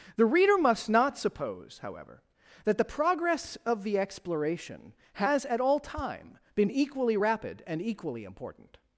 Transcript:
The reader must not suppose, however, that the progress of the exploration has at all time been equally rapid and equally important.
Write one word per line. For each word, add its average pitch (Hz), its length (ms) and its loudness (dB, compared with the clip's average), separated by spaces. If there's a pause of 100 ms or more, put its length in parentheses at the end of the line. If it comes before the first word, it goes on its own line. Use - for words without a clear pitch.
(140)
The 226 100 6
reader 370 320 6
must 254 320 2
not 240 280 4
suppose, 107 640 -6
however, 80 440 -14 (420)
that 214 120 2
the 226 80 2
progress 330 680 0 (100)
of 226 180 0
the 208 140 0
exploration 160 960 -4 (200)
has 269 320 0
at 233 160 -2
all 277 180 2
time 123 580 -10 (180)
been 202 140 4
equally 262 480 0
rapid 214 520 -2
and 165 140 -4
equally 160 440 -6
important. - 540 -16 (180)